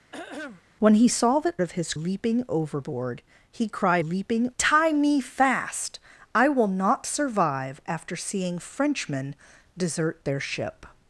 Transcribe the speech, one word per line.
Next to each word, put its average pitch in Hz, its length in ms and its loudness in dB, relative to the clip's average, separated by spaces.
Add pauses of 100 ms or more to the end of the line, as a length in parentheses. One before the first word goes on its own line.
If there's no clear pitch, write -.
(800)
When 214 160 8
he 233 120 6
saw 247 320 2
that 339 220 -2
of 170 120 -2
his 170 200 -4
leaping 196 560 -2
overboard 139 720 -4 (280)
he 220 180 -4
cried 175 360 2
leaping 196 580 -2
'Tie 320 360 4
me 294 280 4
fast. - 800 -2 (360)
I 247 140 6
will 254 180 4
not 190 380 2
survive 156 800 -2
after 170 280 -6
seeing 180 440 -4
Frenchmen 147 760 -4 (420)
desert 165 460 -4
their 139 160 -2
ship.' - 460 -8 (240)